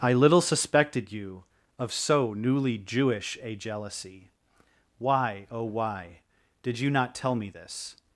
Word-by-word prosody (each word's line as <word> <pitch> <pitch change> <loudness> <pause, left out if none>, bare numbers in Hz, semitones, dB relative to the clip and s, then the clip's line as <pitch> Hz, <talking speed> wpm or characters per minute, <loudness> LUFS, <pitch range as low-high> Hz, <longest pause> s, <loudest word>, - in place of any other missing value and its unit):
I 125 0 +5
little 150 +8 +8
suspected 150 - +2
you 95 -3 -11 0.3
of 125 -3 -5
so 140 -7 +2
newly 125 +2 0
Jewish 115 +1 -1
a 110 -2 -8
jealousy! 100 -3 -10 0.7
Why, 125 -6 0
oh 115 0 -5
why, 105 -7 -5 0.4
did 120 -1 -4
you 140 +2 +1
not 130 -3 +1
tell 130 0 -1
me 105 -4 -5
this? - - -11
115 Hz, 140 wpm, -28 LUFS, 105-130 Hz, 0.7 s, little